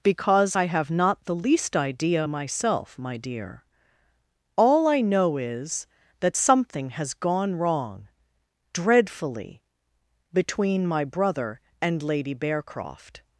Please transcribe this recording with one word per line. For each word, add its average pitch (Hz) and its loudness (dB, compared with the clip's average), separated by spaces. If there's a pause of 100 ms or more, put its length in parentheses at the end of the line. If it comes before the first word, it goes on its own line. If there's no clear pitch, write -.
"Because 196 2
I 180 2
have 160 -2
not 180 2
the 175 -2
least 247 0
idea 156 0
myself, 147 -4
my 127 -8
dear. 113 -10 (920)
All 294 4
I 285 2
know 190 2
is, 123 -6 (340)
that 180 0
something 233 2
has 143 -6
gone 185 -2
wrong, 131 -2 (640)
dreadfully! 175 0 (720)
between 190 0
my 156 0
brother 139 -2 (200)
and 170 0
Lady 147 -2
Bearcroft. 131 -6 (180)